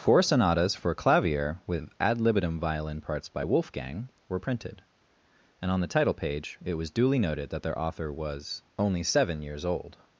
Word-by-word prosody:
Four 185 - +7
sonatas 95 - +4
for - - -2
clavier 75 +3 +3
with 85 -2 -3
ad 115 +3 +3
libitum 100 -8 +2
violin 75 -1 -3
parts - - -5
by - - -4
Wolfgang 80 - -1 0.2
were 95 -1 -2
printed, 115 +6 -5 0.8
and 95 0 -2
on 95 - +2
the 90 - 0
title - - +3
page 75 +1 -5
it 90 -2 -2
was 80 -1 -5
duly 130 +3 +4
noted 75 - -1
that - - -6
their - - -3
author 80 -1 -4
was 75 -1 -6 0.2
"only 95 -4 +1
seven 80 -2 +3
years 75 +1 -9
old." 90 0 -3
85 Hz, 175 wpm, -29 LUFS, 75-100 Hz, 0.8 s, Four